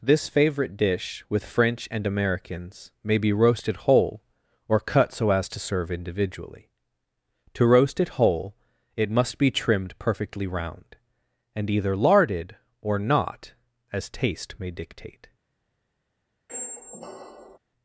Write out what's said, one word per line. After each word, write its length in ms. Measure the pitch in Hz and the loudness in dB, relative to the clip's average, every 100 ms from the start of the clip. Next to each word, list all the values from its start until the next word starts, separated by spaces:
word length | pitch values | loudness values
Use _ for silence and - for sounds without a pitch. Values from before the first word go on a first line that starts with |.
This 260 | 113 151 - | 4 2 2
favorite 480 | 147 151 143 131 101 | 2 2 0 -6 0
dish 460 | 101 90 - - - | 0 0 -4 -14 -4
with 160 | 104 | -4
French 420 | - - 117 120 - | -2 2 2 0 -8
and 160 | 110 101 | -6 -2
Americans 840 | 101 101 90 - 90 87 - - _ | 0 0 -2 -6 -12 -12 -18 -20 _
may 160 | 107 110 | -2 0
be 120 | 104 | 2
roasted 540 | 101 117 120 - 101 | 4 4 4 -4 -2
whole, 380 | - 131 90 107 _ _ _ _ - | 4 4 4 -6 _ _ _ _ -2
or 120 | 107 | 0
cut 340 | - 143 - | 2 2 2
so 160 | - 110 | 0 2
as 180 | 95 92 | 2 0
to 100 | - | -10
serve 320 | - 95 85 | -6 -4 -4
individually. 800 | 87 87 90 98 - - - _ _ _ _ _ _ _ _ _ | -6 -8 -4 -4 -4 -14 -16 _ _ _ _ _ _ _ _ _
To 140 | - 120 | 2 6
roast 320 | 123 139 - | 6 6 0
it 160 | 175 - | -4 2
whole, 380 | 110 85 101 _ _ _ _ | 2 2 -6 _ _ _ _
it 160 | - 107 | -4 0
must 280 | 113 123 - | 0 0 0
be 120 | 139 | 0
trimmed 480 | - - 101 92 - | 0 0 0 -2 -4
perfectly 480 | - 104 104 101 98 | -4 -2 -6 -6 -4
round, 480 | 90 82 - _ - _ _ _ _ _ | -4 -6 -10 _ -20 _ _ _ _ _
and 160 | 110 104 | -8 -2
either 280 | 104 98 95 | 0 0 0
larded 580 | 131 202 151 90 82 - _ _ | 4 4 4 -2 -6 -16 _ _
or 160 | 107 101 | -4 -2
not 580 | 104 143 - - - _ _ _ _ | 0 0 0 -10 -20 _ _ _ _
as 180 | 101 - | -8 -8
taste 460 | - 127 - - - | -4 -4 -4 -12 -10
may 140 | 92 | -10
dictate. 580 | 82 82 - - _ - _ _ _ _ _ _ _ _ _ _ _ _ - - - - - 202 135 - - - - _ _ | -10 -14 -14 -18 _ -20 _ _ _ _ _ _ _ _ _ _ _ _ -12 -12 -12 -18 -18 -16 -16 -18 -20 -20 -20 _ _